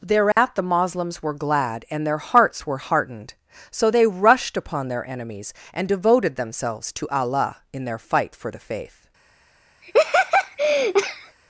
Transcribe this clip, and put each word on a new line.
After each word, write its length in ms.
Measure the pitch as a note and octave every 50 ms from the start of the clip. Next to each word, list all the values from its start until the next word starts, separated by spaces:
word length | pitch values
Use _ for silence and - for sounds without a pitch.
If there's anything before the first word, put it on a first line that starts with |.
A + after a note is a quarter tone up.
| -
Thereat 520 | F3 G#3+ G#3+ G#3 G#3 G#3 A3 B3 B3 -
the 80 | - F3+
Moslems 580 | F3+ F3 F3 F3+ F3+ F3 F3+ F3 F3 E3+ -
were 120 | - D3+ D3
glad 520 | C#3+ D3+ C#3+ D3 C#3+ C3+ A#2+ A2+ A2+ - _
and 160 | D3+ D3+ D#3
their 100 | D3+ D3+
hearts 480 | D3+ - - - B3 A3 - - - -
were 140 | D3+ C3+ C3
heartened; 560 | - - E3+ D3+ G2+ - B2 G#2+ A2 - - _ _ _ _ - - _
so 220 | - - A3+ A3
they 160 | G#3+ A#3+ A3+
rushed 500 | A3+ F#3 F3+ G3 A3 B3+ B3+ - - -
upon 300 | F#3+ - - F3 C#3+ C3+
their 180 | B2+ B2 A#2+ -
enemies 480 | B2+ C3 B2+ A#2 A#2 G#2+ G2+ G#2+ - - - - - -
and 140 | - F#3+
devoted 500 | F#3 G3+ F#3 F3 A3 A#3+ B3+ G#3 E3 C3
themselves 540 | B2+ A#2+ A2 A2+ - C3 A#2+ A2 A2+ - - -
to 140 | - D3+ -
Allah 480 | C#3 C#3 B2+ A#2+ C3 C#3 B2 - - - _ _
in 140 | - C3+ C3
their 140 | B2 A2+ -
Fight 360 | - _ - D3 A2 - -
for 140 | - - A#2
the 100 | - A2+
Faith. 480 | - _ A2+ G2+ D#2 - _ _ _ _ _ _ _ _ _ _ _ _ _ _ _ _ _ _ - - - B4 D#5 - - F5 F5 - - G5 - - - - D5 D5+ D5 C#5+ C5 G#4+ F4+ G4 F#4+ - - - - - _ _ _